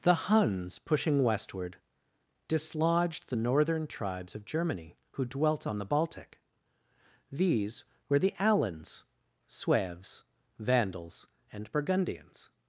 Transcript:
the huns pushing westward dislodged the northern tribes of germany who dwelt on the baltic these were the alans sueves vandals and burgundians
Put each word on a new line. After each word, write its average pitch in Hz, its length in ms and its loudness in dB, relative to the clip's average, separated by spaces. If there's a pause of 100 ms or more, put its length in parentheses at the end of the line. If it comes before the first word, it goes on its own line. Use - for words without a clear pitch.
the 175 120 6
huns 110 640 2
pushing 147 440 2
westward 98 540 0 (720)
dislodged 165 800 0
the - 60 -2
northern 143 520 2
tribes 92 480 -6
of 107 120 -10
germany 123 500 -4 (180)
who 135 120 -2
dwelt 147 400 -2
on 104 140 -2
the 101 60 -4
baltic - 540 -2 (920)
these 135 520 0 (240)
were 143 120 4
the 190 200 2
alans 131 680 0 (420)
sueves 92 800 -2 (340)
vandals 101 680 0 (240)
and 107 180 -8
burgundians 147 800 -2 (200)